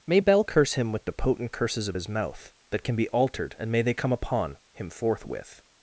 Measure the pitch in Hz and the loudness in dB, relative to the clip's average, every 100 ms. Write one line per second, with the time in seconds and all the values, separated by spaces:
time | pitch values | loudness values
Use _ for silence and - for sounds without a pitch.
0 | - 185 196 196 220 160 143 - 113 107 | 4 4 6 4 4 4 4 2 -2 -2
1 | - - 131 127 117 - 117 - 101 92 | -4 0 0 0 -4 -2 -2 -2 -4 -4
2 | 87 107 85 - - _ _ 104 - 113 | -4 -4 -4 -8 -20 _ _ -4 -2 0
3 | 110 120 131 - 71 - 110 117 117 120 | 0 2 0 0 -8 -6 -2 0 0 0
4 | 131 123 - 120 82 69 _ - 92 - | 0 0 0 -2 -2 -6 _ -12 -12 -2
5 | 113 107 - 60 - - _ _ | 0 0 -4 -10 -10 -20 _ _